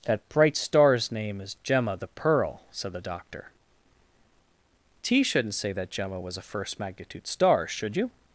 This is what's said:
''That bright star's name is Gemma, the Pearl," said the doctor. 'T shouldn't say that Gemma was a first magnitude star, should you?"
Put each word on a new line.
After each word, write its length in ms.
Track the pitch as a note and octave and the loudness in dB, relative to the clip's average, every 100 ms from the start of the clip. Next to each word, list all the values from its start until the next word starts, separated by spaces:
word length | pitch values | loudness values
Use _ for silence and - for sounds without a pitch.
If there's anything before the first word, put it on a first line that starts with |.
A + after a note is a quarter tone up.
| - | -2
''That 120 | G#2+ _ | -4 _
bright 280 | D3+ D#3 - | 4 4 4
star's 560 | - D#3 D3 B2 - | 2 6 6 6 0
name 280 | A2+ G#2+ G2 | -6 -6 -8
is 160 | F#2+ - | -12 -12
Gemma, 340 | - C3 A2+ F#2+ | 0 0 0 -4
the 120 | - | -10
Pearl," 540 | - D#3 D3 E2 - - | -4 2 2 0 -6 -16
said 200 | - G2 | -10 -10
the 80 | F2+ | -8
doctor. 520 | F#2 F2 - - - _ _ _ _ _ _ _ _ _ _ _ _ _ _ _ | -8 -10 -10 -16 -16 _ _ _ _ _ _ _ _ _ _ _ _ _ _ _
'T 220 | - B3+ | 0 2
shouldn't 300 | C4 C#3+ A2 | 4 0 0
say 180 | - G#2 | -4 -4
that 180 | F#2+ F#2 | -4 -6
Gemma 300 | - F#2+ F#2+ | -6 -6 -6
was 180 | F2+ F#2 | -8 -10
a 60 | |
first 360 | - G#2 G2 - | -8 -8 -8 -8
magnitude 480 | G2+ F#2+ - - - | -10 -10 -14 -14 -12
star, 400 | - F#3 B2 D#2+ | 2 4 4 0
should 320 | - G#2+ C3 | -6 -4 -2
you?" 140 | A#3+ _ _ | -4 _ _